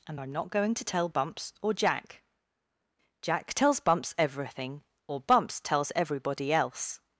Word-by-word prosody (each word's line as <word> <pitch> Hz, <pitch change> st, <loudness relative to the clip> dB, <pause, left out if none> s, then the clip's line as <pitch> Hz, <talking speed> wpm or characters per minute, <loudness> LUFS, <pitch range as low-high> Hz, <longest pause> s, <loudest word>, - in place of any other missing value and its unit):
And 150 Hz, -3 st, -9 dB
I'm 135 Hz, 0 st, -9 dB
not 170 Hz, +6 st, -4 dB
going 210 Hz, +2 st, +2 dB
to -, -, -4 dB
tell 175 Hz, -1 st, 0 dB
Bumps 155 Hz, -2 st, -3 dB
or 210 Hz, +1 st, +2 dB
Jack. 190 Hz, -, 0 dB, 1.0 s
Jack -, -, -1 dB
tells 285 Hz, -1 st, +5 dB
Bumps 165 Hz, 0 st, +2 dB
everything, 140 Hz, -2 st, -2 dB, 0.2 s
or 140 Hz, -2 st, -6 dB
Bumps 235 Hz, -, +4 dB
tells 145 Hz, -2 st, 0 dB
everybody 140 Hz, -3 st, -1 dB
else!" 160 Hz, -, 0 dB
155 Hz, 150 wpm, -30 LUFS, 140-180 Hz, 1.0 s, tells